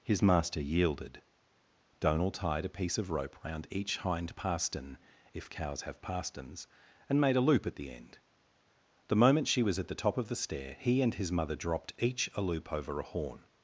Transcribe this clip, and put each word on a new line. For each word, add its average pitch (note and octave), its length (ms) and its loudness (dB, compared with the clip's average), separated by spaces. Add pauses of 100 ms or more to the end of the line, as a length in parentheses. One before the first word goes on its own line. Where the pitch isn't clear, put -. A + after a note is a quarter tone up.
His G2 180 2
master F2+ 400 4
yielded. D2 600 0 (760)
Donal E2 320 2
tied D#2+ 340 -2
a - 40 -6
piece - 280 -4
of F#2 140 -4
rope C#2+ 320 -4
round D#2+ 260 -6
each - 280 -4
hind E2+ 380 -2
pastern D2+ 640 -4 (360)
if - 160 -10
cows D2 340 -6
have - 180 -10
pasterns F2 680 -8 (400)
and C#3+ 140 2
made C3+ 140 4
a B2+ 60 4
loop C3+ 240 4
at - 100 -4
the C#2 160 -8
end. A#1+ 280 -16 (880)
The G#2+ 80 2
moment C3 320 6
she - 140 2
was G2+ 160 2
at F#2 100 -2
the - 80 -6
top - 220 0
of A2 120 -4
the A#2+ 60 -2
stair, C2+ 440 -6
he B2+ 220 2
and A#2+ 120 2
his F#2 180 -2
mother D#2 240 0
dropped E2 440 -4
each B2 360 0
a - 60 0
loop E2+ 300 -2
over D2 280 -4
a C#2+ 40 -4
horn. C#2+ 440 -6 (180)